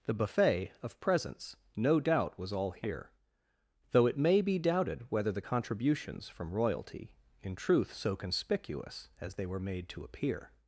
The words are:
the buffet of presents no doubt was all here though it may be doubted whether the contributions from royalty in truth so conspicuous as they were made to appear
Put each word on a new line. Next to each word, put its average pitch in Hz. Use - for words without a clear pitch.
the 120
buffet 107
of -
presents -
no 143
doubt 139
was 92
all 98
here -
though 123
it 120
may 175
be 190
doubted 165
whether 104
the 95
contributions 120
from 85
royalty -
in 95
truth 135
so 101
conspicuous -
as 90
they 95
were 92
made 92
to -
appear -